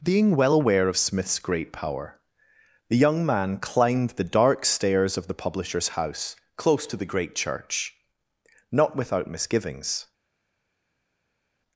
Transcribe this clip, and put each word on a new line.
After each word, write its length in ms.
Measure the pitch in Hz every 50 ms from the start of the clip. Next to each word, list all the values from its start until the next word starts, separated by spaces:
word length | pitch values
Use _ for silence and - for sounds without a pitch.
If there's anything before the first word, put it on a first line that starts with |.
| 147
Being 320 | 175 185 208 214 214 175
well 200 | 135 131 135 160
aware 340 | 156 147 117 98 95 92
of 80 | 95 90
Smith's 440 | - - - 98 95 90 - - -
great 340 | - - 90 82 82 - -
power, 480 | - 87 78 69 65 73 76 - _ _ _ _ _ _ _ _ _ _ _ _ _ _
the 80 | _ 113
young 300 | 123 139 147 156 165 170
man 320 | 151 123 101 95 95 98
climbed 540 | 95 - - - 123 120 120 123 127 123 117
the 120 | - - 92
dark 420 | 85 - 110 117 135 139 - -
stairs 520 | - - - - 98 95 95 95 95 -
of 100 | - 87
the 60 | - 92
publisher's 560 | - - 90 82 92 90 - - 87 82 -
house 480 | - - 80 78 73 - - - - _ _ _ _
close 320 | - - 165 151 139 -
to 80 | - -
the 100 | 92 98
Great 300 | 85 - 95 87 78 -
Church, 640 | - - - 67 65 - _ - - - - _ _ _ _ _ _ _ _ _ _ _ _ _ _ _ _
not 240 | 117 131 156 - -
without 340 | 139 120 - 101 92 - -
misgivings. 800 | 82 82 - - - 113 95 80 65 67 67 - - - - _ _ _ _ _ _ _ _ _ _ _ _ _ _ _ _ _ _ _ _ _ _ _ _ _ _ _ _ _ _ _ _ _ _